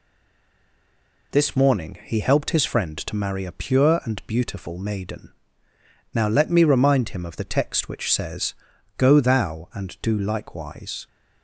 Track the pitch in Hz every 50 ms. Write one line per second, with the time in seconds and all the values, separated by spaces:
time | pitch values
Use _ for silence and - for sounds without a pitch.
0 | _ _ _ _ _ _ _ _ _ _ _ _ _ _ _ _ _ _ _ _
1 | _ _ _ _ _ _ - 143 147 - - 135 135 139 123 92 80 78 85 -
2 | - - 113 110 - - 135 147 143 - - 156 - - - 120 92 80 78 -
3 | - - - 104 101 98 95 95 95 90 - - - - 131 131 139 156 165 -
4 | - 117 110 98 - - 107 120 123 - - 92 - - 85 90 98 104 104 98
5 | 92 90 85 80 - - _ _ _ _ _ _ _ _ _ _ _ _ _ _
6 | _ _ - 120 110 104 107 135 151 - 170 170 170 151 139 123 131 143 143 135
7 | 120 - - 90 87 85 - - - - - 143 - - - - - - - -
8 | - - - - 92 80 80 90 - - - _ _ _ _ _ _ _ _ -
9 | 127 131 147 151 120 127 131 131 101 82 80 80 80 - - 101 98 92 - _
10 | - 113 110 104 98 101 110 110 - - - 82 78 76 - - - - - -
11 | - _ _ _ _ _ _ _